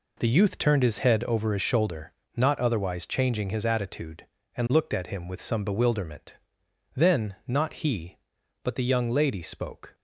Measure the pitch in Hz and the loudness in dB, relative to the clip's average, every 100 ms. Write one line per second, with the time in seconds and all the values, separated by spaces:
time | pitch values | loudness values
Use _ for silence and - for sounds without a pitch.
0 | _ _ 117 131 202 - 147 143 127 - | _ _ 2 4 4 2 2 4 4 4
1 | 127 110 117 117 110 101 - 117 107 80 | 4 2 2 0 0 0 0 2 0 -4
2 | 76 _ _ - 131 143 123 113 95 90 | -10 _ _ 0 0 2 0 0 -2 -4
3 | - - 131 113 95 107 110 113 98 - | -2 0 0 0 -2 0 0 0 -2 -6
4 | 80 80 - _ _ - 117 143 - 101 | -8 -10 -18 _ _ -4 2 2 0 -6
5 | 90 98 87 92 - 113 101 98 120 107 | -4 -8 -6 -4 -2 -2 -2 0 0 0
6 | 85 76 - - _ _ _ _ _ 127 | -6 -10 -16 -20 _ _ _ _ _ 0
7 | 175 143 107 - - 131 156 - 156 101 | 2 2 -2 -6 -4 -2 -2 -2 -2 -2
8 | 87 _ _ _ _ _ - 113 123 123 | -6 _ _ _ _ _ -6 -2 0 0
9 | 120 127 151 101 82 - 80 - - _ | 0 0 0 -2 -8 -6 -8 -10 -18 _